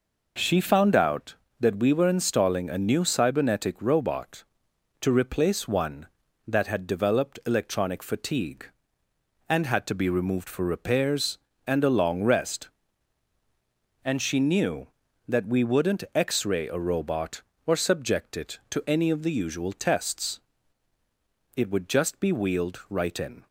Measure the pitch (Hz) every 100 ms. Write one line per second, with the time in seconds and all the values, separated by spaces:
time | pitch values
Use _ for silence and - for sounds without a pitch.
0 | _ _ _ - - 175 - 196 202 127
1 | 80 73 - - _ _ 117 101 127 151
2 | 175 180 - 120 95 90 90 90 98 147
3 | 180 - 123 143 135 101 95 - 104 156
4 | 104 67 - - _ _ _ _ _ _
5 | 139 123 127 - 165 202 - 98 80 71
6 | - _ _ _ - 110 101 104 92 92
7 | 101 113 139 - - 117 - - 92 90
8 | - 101 - 147 80 - - _ _ _
9 | _ _ _ _ - 165 147 113 - 95
10 | 92 90 92 92 - - 87 82 - 127
11 | 135 143 - - _ _ - 135 139 117
12 | 85 87 107 113 - - - _ _ _
13 | _ _ _ _ _ _ _ _ _ _
14 | 135 135 - 139 139 190 117 71 - _
15 | _ _ - 120 101 123 120 127 170 196
16 | - 151 175 - 104 90 78 87 87 85
17 | 76 80 80 - _ _ - 160 - 175
18 | 127 87 _ 85 76 - _ - - 156
19 | 165 156 160 143 85 85 90 - - 151
20 | - - - - _ _ _ _ _ _
21 | _ _ _ _ _ - 110 98 90 131
22 | 160 - 196 151 98 90 87 - - 95
23 | 87 - 71 - _